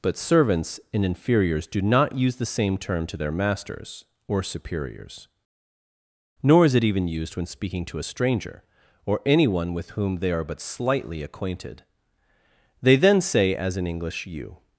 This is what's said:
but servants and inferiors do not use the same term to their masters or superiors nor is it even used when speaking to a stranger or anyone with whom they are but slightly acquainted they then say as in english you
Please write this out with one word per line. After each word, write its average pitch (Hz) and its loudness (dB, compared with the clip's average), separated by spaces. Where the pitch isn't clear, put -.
but 92 -2
servants 107 2
and 101 2
inferiors 92 0
do 101 -2
not 120 2
use 127 0
the 120 -4
same 98 -2
term 85 -4
to - -10
their 76 -2
masters - -4
or 98 0
superiors 67 -8
nor 165 8
is 135 4
it 117 6
even 98 2
used 80 -4
when 87 -4
speaking 90 -6
to - -10
a 76 -6
stranger - -4
or 101 0
anyone 101 2
with 85 -6
whom 98 -2
they 90 -2
are 82 -2
but 73 -8
slightly 117 -4
acquainted 80 -10
they 131 8
then 190 6
say 101 2
as 92 -4
in 90 -2
english 85 -6
you 78 -12